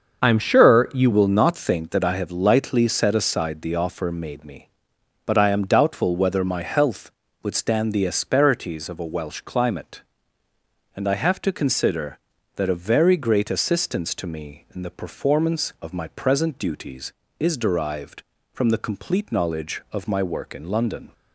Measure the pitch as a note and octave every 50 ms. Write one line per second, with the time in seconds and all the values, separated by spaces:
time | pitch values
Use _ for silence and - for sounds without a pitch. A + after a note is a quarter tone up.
0 | _ _ _ _ - B2 A2+ A2 - - - C4 A3+ C#3+ A#2 A#2 B2+ - - B2+
1 | B2+ B2 G2+ G#2 G2+ G2 G2 G#2 B2 E3 E3+ - - - F#2+ E2 E2 E2 - F#2+
2 | F2+ F2+ F2+ F#2+ F#2 D#2+ F2 F2+ F#2 G#2 A2+ C3 B2+ - - A#2+ A#2+ A2+ - -
3 | - G#2 G2+ A2 - - - G#2 E2 D#2+ D#2+ D#2 D#2 E2 E2+ E2+ F2 F2+ - -
4 | F#2+ F2 E2+ E2+ E2 D#2 D2 C#2 D2 D2+ C#2 - - _ _ _ _ _ _ _
5 | _ _ _ _ _ - G#2+ G#2 G#2 G2+ G2+ G2+ G2 F#2+ A2+ A#2 C#3+ E3 - -
6 | G#2+ F2+ F2 F2 F#2+ F#2 F2+ F#2+ F#2 F#2 F2+ F2 F2 - - D3 D3 C3+ G2+ -
7 | - - _ _ _ _ _ _ _ G#2 G2 - - - A2+ A2 A2 A2 G2+ G2+
8 | F#2+ F2 - - - _ B2 C3+ D3 C#3+ B2 - - F#2 D#2+ D#2 - - F2 E2
9 | E2+ D#2+ D#2+ E2+ D#2+ D2+ - - _ - - B2+ B2 B2 G2+ D#2 - _ - -
10 | _ _ _ _ _ _ _ _ _ _ _ _ _ _ _ _ _ _ _ G2+
11 | G2+ G2 G2 G2 A2+ E3+ F#3+ - - G3 F3+ - D3+ C3 - - - G#2+ E2+ D#2+
12 | D2+ D2 D2 _ _ _ _ _ _ _ _ - G2 F#2 F#2 E2+ F2 G2 A2+ C#3
13 | E3 F3+ F#3 E3 C3+ A#2 A2 G#2 G#2 - F#2+ F2+ - - E3+ E3+ - - - G2
14 | E2 - - - - F2 D#2+ D#2 D2+ D2 D2+ D2+ _ _ _ F#2 F2+ F2 _ -
15 | - F2 - - - C#3 D3 D3+ E3 E3 E3 D#3+ - - - _ - E2 F2+ F2
16 | E2 - _ - - C3 C#3+ C#3 D#3+ E3 C3+ _ - F2 D2+ - - C#2 C2 C2
17 | - - _ _ _ _ _ _ D3 F3 D#3+ B2 A2+ G2+ F2 E2+ D#2 D2+ D2+ D2
18 | C#2+ C#2+ - - _ _ _ _ _ _ _ - B2+ A#2 A2 G#2+ - - G2+ -
19 | - - E3+ G3+ G#3 - A#2 G2 F2 E2+ E2 D#2 D#2 D2+ - - _ _ - G#2
20 | - G#2+ G2 G2 G2 F2 E2 D2 C2+ _ - C#2 D2+ F2 G2+ A2+ A#2+ A2+ A2 B2+
21 | - - _ _ _ _